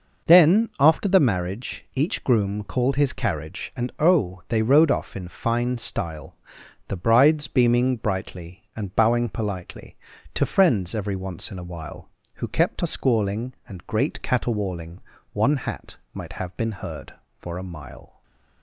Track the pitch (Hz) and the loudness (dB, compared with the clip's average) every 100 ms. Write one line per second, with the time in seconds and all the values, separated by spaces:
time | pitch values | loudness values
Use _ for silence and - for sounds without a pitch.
0 | _ _ - 180 156 202 226 - 143 - | _ _ 6 6 8 4 0 4 4 4
1 | 190 180 131 92 90 104 - - _ - | 2 4 4 2 -2 -4 -8 -12 _ -4
2 | 147 - - 117 98 101 101 - 123 139 | -2 -2 2 2 2 -4 -4 -2 0 2
3 | 143 - 113 78 78 92 - - 120 - | 2 2 -2 -2 -6 -10 -10 -6 -6 0
4 | 156 175 90 92 - 113 110 143 160 85 | 2 2 0 -10 -2 0 4 4 6 0
5 | - 98 90 - 120 117 123 127 - - | -2 -8 -8 -4 -2 0 0 0 0 0
6 | 85 78 71 _ - - - _ - 90 | -4 -8 -12 _ -20 -20 -20 _ -8 -2
7 | 113 113 147 156 - 127 120 120 127 123 | 2 6 4 2 0 2 4 2 2 0
8 | 107 95 - 92 85 87 _ - 101 - | -2 -4 -6 -12 -12 -14 _ -8 -4 2
9 | 110 120 120 - 107 92 90 - - - | 2 2 -2 -4 -4 -4 -10 -14 -16 -20
10 | - - - - 139 - 185 107 90 110 | -20 -20 -10 -2 0 4 4 2 0 -2
11 | 98 98 92 90 - 92 87 85 76 - | -2 -4 -4 -2 -2 -2 -8 -8 -8 -10
12 | - _ - - 120 - 175 - 170 - | -14 _ -20 -8 -4 0 0 0 2 2
13 | 135 113 98 104 123 - - 95 - 107 | 2 0 0 -4 -8 -12 -12 -12 -4 -2
14 | 151 - - 127 - 107 98 85 82 85 | 0 -2 -2 0 0 -2 -2 -4 -8 -12
15 | - - _ 101 117 147 - 80 - - | -18 -20 _ 0 2 2 -2 -6 -10 -18
16 | _ 98 85 - 90 - 113 101 90 76 | _ -10 -8 -6 -6 -4 -4 -4 -6 -8
17 | - - _ _ 87 87 92 82 67 65 | -12 -20 _ _ -8 -6 -6 -10 -12 -14
18 | 87 _ _ _ _ _ | -18 _ _ _ _ _